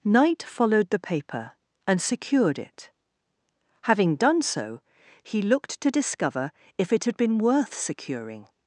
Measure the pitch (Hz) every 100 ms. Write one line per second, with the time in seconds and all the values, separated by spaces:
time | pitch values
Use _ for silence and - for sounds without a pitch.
0 | 208 226 311 330 - - 233 214 202 202
1 | - 165 - 120 117 _ _ _ - 185
2 | - 247 - 277 185 139 - - - _
3 | _ _ _ _ _ _ _ _ - 208
4 | 180 147 247 330 - 151 110 - _ _
5 | _ _ - 214 202 240 - - 285 294
6 | - - 151 131 135 _ _ - 180 226
7 | 240 - 233 226 226 277 269 - - 147
8 | - 127 110 110 104 _